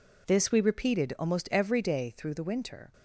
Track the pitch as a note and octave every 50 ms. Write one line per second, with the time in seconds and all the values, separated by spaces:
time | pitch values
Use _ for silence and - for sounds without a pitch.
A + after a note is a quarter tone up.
0 | _ _ _ - - - F#3+ G3+ - - A#3+ A3 G3 G#3+ G#3 - - B3+ A#3+ F#3+
1 | C#3+ C3 - - D#3+ E3 F3 F3 - - - G3 G3+ G3 A#3+ A#3+ G3+ G3 D3+ C3+
2 | B2+ A#2+ - - - D#3 D3 E3+ D#3+ F3 G#3+ B3+ A#3+ - - - - - _ -